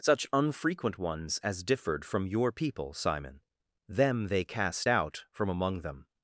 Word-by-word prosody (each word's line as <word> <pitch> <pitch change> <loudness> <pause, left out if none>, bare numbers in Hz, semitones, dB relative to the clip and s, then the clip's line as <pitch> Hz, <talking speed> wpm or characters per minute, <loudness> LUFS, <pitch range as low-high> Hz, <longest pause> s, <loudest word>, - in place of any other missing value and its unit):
Such 150 -1 +5
unfrequent 145 - +1
ones 80 -3 -2
as 100 -3 -2
differed 130 +8 0
from 100 -3 -1
your 115 +6 +2
people, 135 - -4
Simon, 70 -2 -2 0.5
them 125 -6 +2
they 95 -2 +2
cast - - 0
out - - +2
from 105 -3 -2
among 95 0 -1
them. 70 -4 -10
95 Hz, 155 wpm, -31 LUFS, 85-130 Hz, 0.5 s, Such